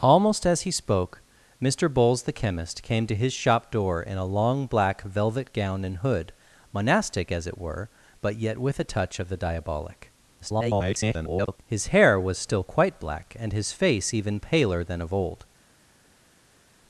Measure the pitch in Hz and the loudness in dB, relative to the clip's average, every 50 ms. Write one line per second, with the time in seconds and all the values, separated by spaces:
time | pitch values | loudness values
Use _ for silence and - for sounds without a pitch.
0 | - 131 147 180 202 214 208 - - 180 175 - - 185 160 - - - 107 92 | 8 8 8 8 6 4 0 2 2 0 0 2 0 -4 -4 -4 0 0 2 2
1 | 90 - - - - _ _ _ _ _ _ _ 127 135 139 - 180 160 135 127 | 2 -2 -6 -20 -20 _ _ _ _ _ _ _ 0 0 2 2 0 2 4 4
2 | 120 120 127 123 - - - - - 104 92 82 82 - - - - - 120 113 | 6 6 4 2 -2 -6 -6 -2 -2 -2 -2 -2 -6 -8 -10 -14 -4 -2 0 0
3 | 113 110 113 101 123 131 - - - 127 117 117 - - - 110 98 92 87 82 | 0 0 0 0 0 -2 -2 0 2 4 4 4 2 -2 -2 0 0 0 0 -2
4 | - - 98 95 92 92 98 104 110 120 131 139 139 123 - 110 98 95 98 - | -4 -4 -6 -4 -4 -2 0 2 2 2 2 0 -2 0 2 2 2 2 0 -4
5 | - 98 95 104 104 113 110 135 127 - - 110 101 98 95 95 95 92 98 85 | -8 -4 -2 0 0 0 0 -2 -8 -4 -4 -2 -2 -2 -2 -4 -4 -6 -6 -2
6 | 92 135 120 87 82 - - _ _ _ - - - _ - 101 104 123 165 220 | 0 0 0 0 -2 -6 -14 _ _ _ -20 -20 -20 _ -4 -2 2 2 2 2
7 | - - - 101 87 - 90 85 82 87 - - 87 82 80 85 104 - _ _ | 0 -2 -4 -4 -4 -2 -4 -4 -4 -6 -10 -8 -8 -8 -6 -8 -10 -12 _ _
8 | - - _ - - 104 107 113 110 110 110 120 123 139 139 - 170 - - 104 | -20 -20 _ -6 -4 -4 -2 -2 -4 -4 -2 -2 -2 -2 -2 -2 -6 -4 -2 -2
9 | 92 - - - 92 87 95 87 - 85 85 82 80 82 78 76 80 85 - _ | -2 -2 -4 -8 -6 -6 -4 -4 -2 -2 -2 -4 -4 -4 -6 -6 -6 -8 -14 _
10 | - - _ _ _ _ _ _ - - 107 110 113 117 107 98 90 92 104 - | -20 -20 _ _ _ _ _ _ -8 -4 -2 -2 0 2 0 0 0 0 -2 0
11 | 107 107 - 82 80 80 82 92 101 95 - - - _ 113 101 - - - 202 | 0 0 0 -2 -4 -2 -2 -2 -2 -2 -4 -12 -8 _ -4 -4 -2 2 6 6
12 | 208 139 104 95 92 92 90 - - - - 98 90 - - - 175 196 - - | 8 8 6 4 2 0 -2 -4 -4 -2 -2 -2 -2 0 2 2 2 2 0 -6
13 | - 78 76 80 - _ - - 113 107 98 110 101 - - - 190 185 127 98 | -8 -8 -6 -8 -10 _ -12 -8 -6 -4 -4 -4 -4 -4 -4 0 2 2 2 2
14 | - - - 110 98 104 104 101 - - 165 165 135 101 87 87 85 - 90 85 | 0 -2 -2 -2 -2 -2 -4 -4 -2 0 2 2 4 4 2 0 -2 -4 -4 -6
15 | 85 80 95 98 92 80 82 - - _ _ _ _ _ _ _ _ _ _ _ | -4 -2 -2 -2 -2 -2 -6 -10 -18 _ _ _ _ _ _ _ _ _ _ _
16 | _ _ _ _ _ _ _ _ _ _ _ _ _ _ _ _ _ | _ _ _ _ _ _ _ _ _ _ _ _ _ _ _ _ _